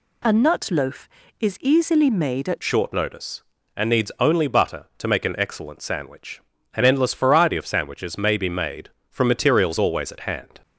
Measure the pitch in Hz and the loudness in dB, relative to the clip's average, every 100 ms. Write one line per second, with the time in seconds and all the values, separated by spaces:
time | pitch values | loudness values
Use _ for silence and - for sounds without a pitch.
0 | _ _ 233 214 277 - - 160 131 - | _ _ 2 4 4 2 0 0 0 -4
1 | - _ _ _ 214 185 262 320 320 311 | -20 _ _ _ -4 -2 2 2 4 4
2 | 285 202 147 127 160 - - 117 98 95 | 4 2 0 0 -2 -4 0 0 0 -2
3 | 76 82 - - _ _ _ - 110 117 | -4 -6 -14 -14 _ _ _ -6 0 0
4 | 107 - 127 165 147 113 87 76 - _ | 0 0 0 2 2 2 0 -4 -16 _
5 | 110 101 92 90 101 - 73 73 - 82 | -2 0 -2 -4 -6 -6 -12 -12 -6 -6
6 | 67 73 - - _ _ _ - 123 135 | -8 -16 -18 -20 _ _ _ 2 2 4
7 | 127 - 131 151 170 85 - 95 73 71 | 0 0 2 4 2 -2 -4 -4 -4 -8
8 | 87 - 104 107 92 90 78 71 - _ | -10 -2 -2 0 -2 -4 -6 -8 -16 _
9 | _ - 123 120 143 120 90 87 95 80 | _ -2 0 2 2 4 2 2 0 0
10 | 73 - - 78 - - _ | -6 -8 -8 -8 -10 -20 _